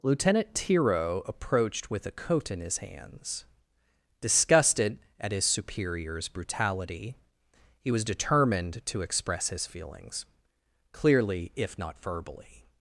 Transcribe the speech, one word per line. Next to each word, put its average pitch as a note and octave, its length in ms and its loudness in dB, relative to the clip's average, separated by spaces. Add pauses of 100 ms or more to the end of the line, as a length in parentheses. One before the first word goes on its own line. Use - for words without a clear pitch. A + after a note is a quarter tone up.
Lieutenant F#3+ 520 2
Tiro F#2+ 720 2
approached - 640 0
with G#2 160 -4
a G2 40 -6
coat - 380 -2
in F#2 100 -4
his E2+ 200 -4
hands. - 680 -12 (760)
Disgusted A#2 760 6 (220)
at G#2 120 -4
his G2 140 0
superior's E2+ 800 -2
brutality, F#2+ 920 -4 (640)
he B2+ 100 0
was A2+ 160 2
determined G#2+ 800 0
to G#2 160 -6
express - 480 -4
his F2 160 -6
feelings, E2+ 600 -12 (680)
clearly G2+ 600 2
if A2+ 240 -4
not D#2+ 200 -8
verbally. - 680 -10 (140)